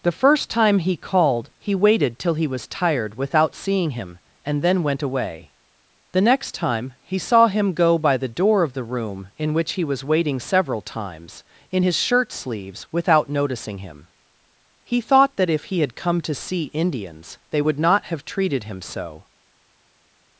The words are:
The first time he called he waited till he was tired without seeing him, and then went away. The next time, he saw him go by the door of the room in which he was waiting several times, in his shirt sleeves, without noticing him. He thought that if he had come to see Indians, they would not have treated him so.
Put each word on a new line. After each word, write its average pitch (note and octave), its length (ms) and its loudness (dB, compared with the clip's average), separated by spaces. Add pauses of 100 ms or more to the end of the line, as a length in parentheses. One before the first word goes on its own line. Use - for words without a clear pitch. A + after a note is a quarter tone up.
The E3+ 80 2
first C#4+ 380 2
time G#3 300 4
he E3+ 180 0
called C#3+ 640 0
he G3+ 160 -2
waited F3+ 420 4
till E3+ 160 0
he D#3 140 0
was C3 180 -4
tired B2 500 -2
without C#3 380 2
seeing F#3+ 380 -2
him, F#2+ 260 -8 (260)
and D3 200 -2
then F3+ 180 2
went C#3+ 220 -2
away. G#2+ 500 -6 (580)
The F#3 100 2
next A#3+ 320 2
time, B2+ 480 -4
he - 180 -6
saw A#3 280 6
him G3 280 0
go E3+ 240 4
by D3 180 2
the B2 100 -4
door F#3+ 360 2
of C#3 100 -2
the B2+ 100 -6
room A2 540 -6
in D#3 160 -2
which D#3+ 200 -2
he F#3 100 -4
was C#3 200 -4
waiting D3+ 360 0
several C#3 420 0
times, F2 600 -10 (260)
in F#3 140 0
his F3+ 160 2
shirt B3 340 0
sleeves, G2+ 640 -8
without D#3+ 360 2
noticing C3 500 -4
him. D#2+ 280 -14 (760)
He A#3+ 160 -2
thought C4+ 340 4
that F3+ 140 2
if D#3 160 0
he F3+ 160 -2
had C#3 160 -2
come F3 240 0
to D3 140 -4
see F3 320 -4
Indians, A2 680 -4 (120)
they D3 140 0
would D3 180 2
not E3+ 260 2
have D#3 200 -6
treated D3+ 400 -2
him G2+ 160 -8
so. E2+ 440 -10 (1120)